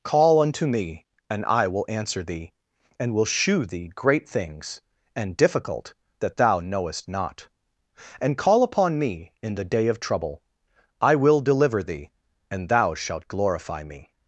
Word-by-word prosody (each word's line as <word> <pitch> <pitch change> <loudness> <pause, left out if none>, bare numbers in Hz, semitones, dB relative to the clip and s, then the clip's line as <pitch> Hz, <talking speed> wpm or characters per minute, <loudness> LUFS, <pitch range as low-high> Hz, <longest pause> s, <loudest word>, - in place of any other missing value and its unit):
"Call 155 +1 +6
unto 150 +2 0
Me, 95 - -3 0.2
and - - -4
I - - +3
will 95 +2 -3
answer 110 -3 -4
thee, 80 -1 -10 0.5
and 120 -2 -2
will 110 +1 +2
shew 190 - +2
thee 85 -3 -10
great 140 +3 +2
things, 80 -4 -7 0.3
and 100 -6 -6
difficult, - - 0 0.3
that - - -4
thou 90 - +4
knowest 95 +1 -5
not." - - -6 0.7
"And 135 +2 0
call 215 +6 +5
upon 195 -10 +2
Me 105 - -4
in 110 -2 -5
the 100 0 -5
day 110 +5 +1
of 115 -1 0
trouble; - - -4 0.6
I 155 - +6
will 150 +1 +5
deliver 135 -6 +3
thee 75 -5 -10 0.4
and 95 -3 -7
thou 120 -8 +3
shalt - - -6
glorify 95 -5 -3
Me." 75 -2 -17
110 Hz, 160 wpm, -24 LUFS, 90-145 Hz, 0.7 s, Call